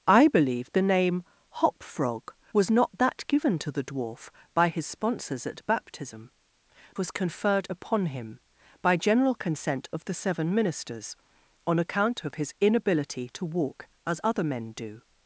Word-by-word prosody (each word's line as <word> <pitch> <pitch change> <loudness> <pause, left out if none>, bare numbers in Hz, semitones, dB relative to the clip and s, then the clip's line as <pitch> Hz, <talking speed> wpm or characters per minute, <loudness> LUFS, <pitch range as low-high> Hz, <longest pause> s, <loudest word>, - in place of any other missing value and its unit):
I 260 +7 +10
believe 130 - +2
the 190 - +3
name 185 -2 +3 0.3
"Hop - - +1
Frog" 120 -1 -4 0.2
was 205 -1 +4
not 240 +2 +4
that 255 +1 +2
given 290 - +2
to 150 - -5
the 140 -1 -3
dwarf 125 -4 -7 0.2
by 170 +1 +5
his 165 -2 -4
sponsors 205 - -4
at - - -8
baptism, 125 - -4 0.7
was 190 - -2
conferred 195 +1 0
upon 190 +2 -1
him, 125 -7 -8 0.4
by 180 0 +5
general 235 +9 +4
consent 150 - -3
of 160 +1 -7
the 190 - -4
seven 170 -1 -1
ministers, 150 - -2 0.5
on 170 0 +3
account 200 +5 0
of 150 - -6
his 150 -3 -4
inability 185 - +2
to 185 - -5
walk 160 -4 -4 0.2
as 170 -1 -2
other 220 -3 +1
men 120 -7 -4
do. 110 0 -11
170 Hz, 155 wpm, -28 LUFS, 135-205 Hz, 0.7 s, I